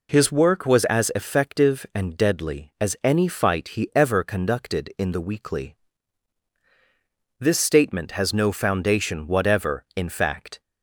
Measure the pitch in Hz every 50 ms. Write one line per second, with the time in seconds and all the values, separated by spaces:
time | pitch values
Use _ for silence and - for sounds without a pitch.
0 | _ _ - 143 139 - 147 143 165 175 190 - - 131 127 120 - - 110 113
1 | 107 - - - - - - 143 139 _ - - 143 139 135 135 - - _ 101
2 | 92 90 80 - 110 104 98 76 80 78 71 71 76 _ _ _ 104 101 - -
3 | - 127 147 170 180 175 - - - 98 87 80 - - - 110 107 - _ 139
4 | 151 127 113 95 87 - - 95 90 92 117 127 - - - 78 71 - - -
5 | 98 92 87 90 82 95 107 110 _ - - 71 67 69 - _ _ _ _ _
6 | _ _ _ _ _ _ _ _ _ _ _ _ _ _ _ _ _ _ _ _
7 | _ _ _ _ _ _ _ _ 123 147 170 - - - - 151 147 - - 90
8 | 78 - - - 98 92 - 104 107 104 95 - - 101 98 95 87 101 107 107
9 | - - 95 78 76 78 92 95 95 104 104 98 - 80 71 65 _ _ _ 95
10 | 90 82 - - 92 76 71 - _ - - - _ _ _ _